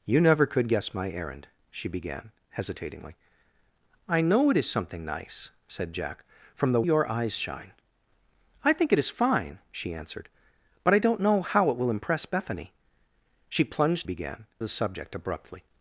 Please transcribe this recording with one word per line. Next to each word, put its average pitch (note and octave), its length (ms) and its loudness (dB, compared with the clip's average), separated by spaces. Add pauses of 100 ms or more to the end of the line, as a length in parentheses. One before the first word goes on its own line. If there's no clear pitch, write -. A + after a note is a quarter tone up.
"You A#2+ 160 4
never D#3 280 6
could A#2+ 220 0
guess G#2+ 260 0
my F#2+ 160 -4
errand," D2 360 -10 (220)
she - 180 -10
began, E2+ 440 -8 (180)
hesitatingly. - 680 -8 (920)
"I E3 140 2
know G#3+ 280 4
it C4+ 80 4
is G2+ 100 2
something E2+ 380 -2
nice," - 460 -8 (160)
said E2+ 260 -6
Jack, D#2 320 -8 (300)
"from C3 160 0
the A#2 100 4
your D#3 300 2
eyes A#2 260 -2
shine." - 380 -8 (880)
"I D4 80 4
think D#4 180 0
it F#3 80 6
is C#3 120 2
fine," A#2 480 0 (120)
she - 220 -8
answered; - 380 -10 (520)
"but F3+ 120 6
I G#3 40 6
don't A3+ 220 2
know G3+ 220 2
how F#3+ 260 2
it B2 80 0
will B2 140 0
impress A#2 340 0
Bethany." G#2 480 -6 (800)
She - 140 2
plunged - 440 0
began E2 440 -8 (140)
the A2 80 -2
subject G2 460 -4
abruptly. F2 500 -8 (160)